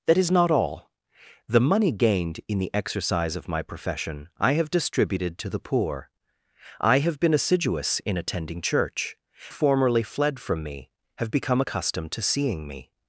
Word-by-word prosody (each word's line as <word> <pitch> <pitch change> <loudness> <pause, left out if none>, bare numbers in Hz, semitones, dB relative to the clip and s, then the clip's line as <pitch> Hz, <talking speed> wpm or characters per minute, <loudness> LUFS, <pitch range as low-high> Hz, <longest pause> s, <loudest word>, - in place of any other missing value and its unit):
That 165 - +6
is 185 -2 +3
not 175 -1 +5
all; 160 -4 0 0.6
the 120 +1 +5
money 190 - +4
gained 95 - +1
in 105 - -2
the 95 -1 -3
exercise 95 -5 -1
of - - -9
my - - -2
profession 75 0 -7
I 135 - +4
have 160 +1 0
distributed 95 - 0
to - - -6
the - - -4
poor; - - -2 0.7
I 130 +5 +5
have 160 -1 -1
been 160 -1 +4
assiduous 150 - +1
in 95 - -3
attending 85 -1 -5
church - - -1 0.3
formerly 135 -5 +3
fled 145 +4 -2
from 80 -3 -3
me 70 -3 -10 0.3
have 115 - -3
become 130 0 +1
accustomed 85 -10 -2
to 115 - -4
seeing 120 - +1
me. 70 -3 -13
115 Hz, 165 wpm, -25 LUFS, -, 0.7 s, That